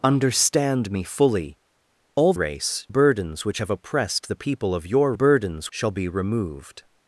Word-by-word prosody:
Understand 135 -1 +3
me 100 -2 -4
fully! 105 - 0 0.6
All 165 +6 +5
race 75 - -3
burdens 110 - +2
which - - -3
have - - -5
oppressed - - -2
the - - -5
people 135 -10 -3
of 85 -1 -6
your 135 +5 +3
burdens 105 - +2
shall 110 -2 -3
be 95 -2 -5
removed. 95 -5 -5
110 Hz, 145 wpm, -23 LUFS, 90-140 Hz, 0.6 s, All